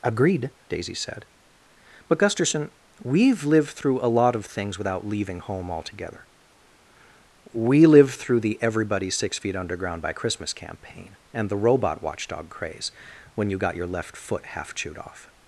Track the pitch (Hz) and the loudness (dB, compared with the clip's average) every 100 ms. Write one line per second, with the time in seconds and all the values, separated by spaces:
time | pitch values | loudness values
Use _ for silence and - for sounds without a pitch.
0 | 127 113 147 170 127 _ _ 85 87 85 | -2 2 2 2 -4 _ _ -8 -6 -8
1 | - - - _ _ _ _ _ _ - | -10 -12 -18 _ _ _ _ _ _ -20
2 | _ 160 202 - 160 151 147 _ _ _ | _ 2 2 2 0 -2 -6 _ _ _
3 | 120 156 262 214 143 156 151 - 143 127 | 0 4 4 4 4 4 4 -2 0 2
4 | 120 117 123 117 98 - 101 95 98 92 | 2 4 4 2 -6 -8 -6 -4 -4 -4
5 | 104 104 98 87 - 95 90 82 - 104 | -4 -4 -4 -6 -8 -8 -6 -8 -10 -12
6 | 85 - - _ _ _ _ _ _ _ | -12 -14 -20 _ _ _ _ _ _ _
7 | - _ _ _ - 113 113 147 160 151 | -20 _ _ _ -10 -2 2 6 10 10
8 | 139 - - 120 110 104 113 110 104 101 | 8 2 0 2 2 0 -2 0 -2 -2
9 | 95 - 98 - 101 92 87 87 90 85 | -2 -4 -4 -4 -6 -6 -6 -6 -6 -6
10 | 80 78 117 - 80 - 80 85 - - | -6 -4 -6 -6 -8 -10 -14 -16 -20 -20
11 | 98 101 _ - 104 101 113 131 98 78 | -20 -20 _ -6 -4 2 4 4 2 -2
12 | 78 76 - - 80 - 82 - - - | -6 -8 -10 -10 -12 -10 -12 -10 -12 -12
13 | - - - - 104 95 95 85 87 90 | -20 -20 -12 -4 -2 -2 -2 -4 -6 -6
14 | - - - 101 - - 76 - - 78 | -8 -16 -8 -8 -6 -12 -10 -10 -10 -12
15 | - - - _ | -18 -18 -20 _